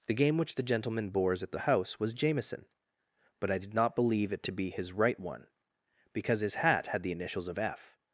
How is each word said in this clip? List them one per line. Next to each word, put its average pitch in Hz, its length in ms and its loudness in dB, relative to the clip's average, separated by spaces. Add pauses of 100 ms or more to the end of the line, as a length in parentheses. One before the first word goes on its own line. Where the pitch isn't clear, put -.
The 117 60 0
game 143 240 4
which 160 180 -2
the 131 80 -2
gentleman 113 460 0
bores 92 340 2
at 92 80 -8
the - 80 -4
house 113 420 2
was 110 140 0
Jameson; 147 520 -2 (720)
but 98 100 0
I 95 80 0
did 101 160 -8
not 113 220 2
believe 110 360 4
it 95 120 -4
to 98 80 -2
be 92 180 -2
his 90 220 -6
right 107 280 2
one, 76 280 -8 (680)
because 110 260 0
his 104 160 -2
hat 156 320 2
had 95 160 -4
the 90 80 -2
initials 87 360 -4
of 87 100 -6
F. - 400 -6 (160)